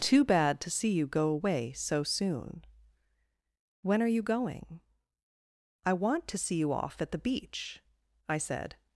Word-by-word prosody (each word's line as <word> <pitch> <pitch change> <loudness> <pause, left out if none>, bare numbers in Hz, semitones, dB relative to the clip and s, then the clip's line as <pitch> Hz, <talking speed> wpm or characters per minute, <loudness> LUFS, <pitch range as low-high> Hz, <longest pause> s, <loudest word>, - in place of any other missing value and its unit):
"Too 275 +2 +7
bad 160 - +4
to 175 - -6
see 220 +5 +2
you 165 -6 +2
go 155 +2 +1
away 150 - 0
so 150 +2 -1
soon. 165 - -2 1.2
When 205 +3 +3
are 230 - +3
you 230 -1 +2
going? 225 -7 -3 1.1
I 185 - +4
want 235 - 0
to 200 - -4
see 180 - -1
you 155 -3 +1
off - - -5
at 165 - -3
the 175 -4 -6
beach," 255 +1 -4 0.5
I 155 0 0
said. 155 - -5
180 Hz, 160 wpm, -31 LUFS, 155-225 Hz, 1.2 s, Too